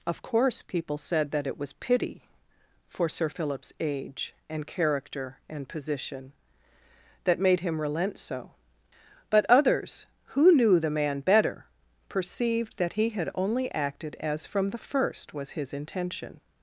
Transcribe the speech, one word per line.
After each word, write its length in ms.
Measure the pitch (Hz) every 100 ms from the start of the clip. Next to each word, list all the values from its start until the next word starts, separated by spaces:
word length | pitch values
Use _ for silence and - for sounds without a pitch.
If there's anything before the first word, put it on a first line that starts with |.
Of 180 | - 165
course 400 | - 226 254 -
people 340 | - - - 147
said 340 | - 160 147
that 160 | 151 139
it 100 | -
was 160 | 143
pity 500 | - - 247 - - _ _ _ _ _ _ _
for 200 | - 165
Sir 220 | - 156
Philip's 460 | - 151 139 - -
age 540 | 156 139 143 139 - _ _
and 160 | 156
character 760 | 147 - 160 143 - 143 131 - -
and 200 | 151 135
position, 640 | 156 143 143 - 135 135 _ _ _ _ _ _ _ _ _
that 140 | - 170
made 200 | 190 175
him 200 | 175 160
relent 380 | 147 151 196 -
so: 340 | - 127 - _ _ _ _ _ - - _
but 160 | 214 -
others, 600 | 254 277 156 - - - _ _
who 220 | 269 339
knew 240 | 302 226 175
the 100 | 151
man 300 | 151 147 139
better, 480 | 151 214 160 - - _ _ _ _
perceived 720 | 190 180 - 240 226 226 -
that 160 | 175
he 180 | - 226
had 180 | 214 160
only 360 | - 190 240 254
acted 420 | - 143 - 156 -
as 280 | 156 151 -
from 240 | 202 196
the 80 | 220
first 560 | - 277 185 - -
was 160 | 151 139
his 220 | - 139
intention. 680 | 143 151 190 180 - - 151 _ _